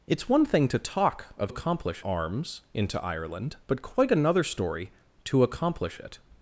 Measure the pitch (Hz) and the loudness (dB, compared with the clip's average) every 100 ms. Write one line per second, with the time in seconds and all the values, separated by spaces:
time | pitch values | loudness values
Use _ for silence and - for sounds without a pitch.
0 | - 160 - 277 302 170 135 117 - - | -2 -2 4 4 6 4 4 2 -2 2
1 | 190 - - - 101 - 165 170 90 - | 2 0 -16 -4 -4 -2 -4 -2 -4 -4
2 | 101 87 80 104 170 - _ - 104 - | -2 -2 -2 -4 -6 -12 _ -4 -2 -2
3 | 90 80 80 85 131 - - 127 - - | -4 -4 -6 -6 -8 -8 -6 -6 -2 0
4 | 262 190 147 180 - - 87 80 92 _ | 2 4 4 2 0 -2 -4 -4 -8 _
5 | _ _ - 131 123 - 170 165 87 - | _ _ 0 4 4 2 -4 -2 -6 -6
6 | - - _ - | -16 -18 _ -20